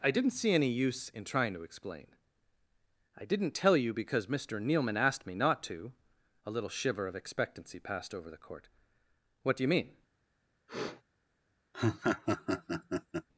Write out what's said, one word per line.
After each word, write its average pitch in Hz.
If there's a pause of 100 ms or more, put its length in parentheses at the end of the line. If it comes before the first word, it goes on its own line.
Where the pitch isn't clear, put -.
"I 139
didn't 247
see 226
any 151
use 127
in 107
trying 120
to 85
explain. 82 (1000)
I -
didn't 190
tell 190
you 117
because 110
Mister 127
Nealman 120
asked 131
me 92
not 135
to." 98 (540)
A 107
little 110
shiver 101
of 92
expectancy -
passed 98
over 82
the 80
court. - (720)
"What 131
do 131
you 127
mean?" 165 (3500)